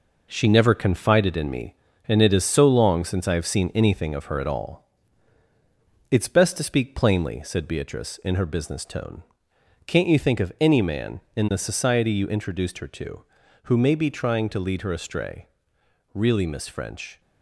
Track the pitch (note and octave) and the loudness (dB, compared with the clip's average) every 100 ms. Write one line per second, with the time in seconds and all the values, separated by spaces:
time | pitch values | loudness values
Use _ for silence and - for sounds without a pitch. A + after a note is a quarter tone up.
0 | _ _ _ - A2 G#2+ A2+ G#2 G2+ F2 | _ _ _ 0 4 6 6 2 0 0
1 | - A2 G2 E2 D2 B1 A#1 _ _ _ | 4 4 2 -2 -4 -6 -10 _ _ _
2 | - G#2+ A2 F#2+ - - C#3+ B2 G#2+ E2+ | 0 4 4 4 2 4 6 6 4 2
3 | E2+ F#2+ F#2+ E2+ - G#2 F2+ A2+ A2 F#2+ | -2 -4 -2 -2 0 0 0 2 2 2
4 | D#2 C#2+ - C#2+ C#2 B1 G1+ - _ _ | -4 -6 -6 -6 -4 -6 -8 -16 _ _
5 | _ _ _ _ _ _ _ _ _ _ | _ _ _ _ _ _ _ _ _ _
6 | _ B2+ - F3 F3+ - - D3 B2 - | _ -2 2 2 2 0 -2 -2 -2 0
7 | A#2 F#2 D2+ A#1 - F#2 D2+ D#2+ C#2 B1 | 2 2 0 -6 -6 -6 -4 -6 -6 -10
8 | - - F#2 F#2 F2 E2 D2+ C#2 - - | -12 -8 -4 -2 -2 -6 -8 -12 -10 -10
9 | - - - _ _ _ _ _ - E3 | -10 -16 -20 _ _ _ _ _ 0 0
10 | F3+ D3+ D3 A#2 F#2 - D#3 C#3+ F2 C#2+ | 4 2 2 0 -2 2 4 4 2 -4
11 | G#1+ A#1+ _ - G#2+ G2 - - B2+ A#2+ | -8 -12 _ -2 0 -2 -4 -2 0 0
12 | A2+ G2+ G2 G#2 - F2+ F#2 - - - | 0 -2 -2 -4 -4 -4 -4 -6 -14 -12
13 | - - _ _ _ _ - A#2+ C3 D#3 | -12 -12 _ _ _ _ -2 2 2 0
14 | D#3 - B2 A2+ G#2+ G#2 F#2 F#2 G2 E2+ | -2 -4 -2 -2 -2 -4 -4 -4 -4 -8
15 | - D#2 G1+ G1+ - _ _ _ _ _ | -8 -8 -8 -12 -20 _ _ _ _ _
16 | _ G2 A#2 A2 F2 C#2+ - - A1+ - | _ -2 0 2 -2 -4 -10 -10 -12 -12
17 | - - _ _ | -18 -20 _ _